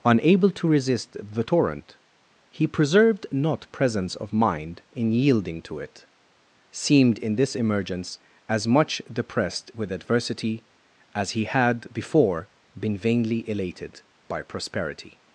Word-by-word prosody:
Unable 160 - +6
to 175 - -3
resist 130 -6 +1
the 105 +3 -4
torrent, 110 - -1 0.5
he 155 - 0
preserved 195 +8 +4
not 145 +2 -2
presence 105 -10 -1
of 110 - -10
mind 85 -7 0
in 115 -3 -1
yielding 110 - +2
to - - -10
it; - - -14 0.7
seemed 130 -7 +5
in 110 -2 -3
this 135 +1 +1
emergence 100 -6 -3 0.3
as 110 0 0
much 145 +7 +3
depressed - - -3
with 110 -4 -7
adversity, 115 +2 -2 0.5
as - - -2
he 110 -1 -2
had 120 -1 +1
before - - +1 0.3
been 105 -1 -3
vainly 115 +2 0
elated 95 -5 -7 0.3
by - - -5
prosperity. - - -8
115 Hz, 130 wpm, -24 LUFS, 105-135 Hz, 0.7 s, Unable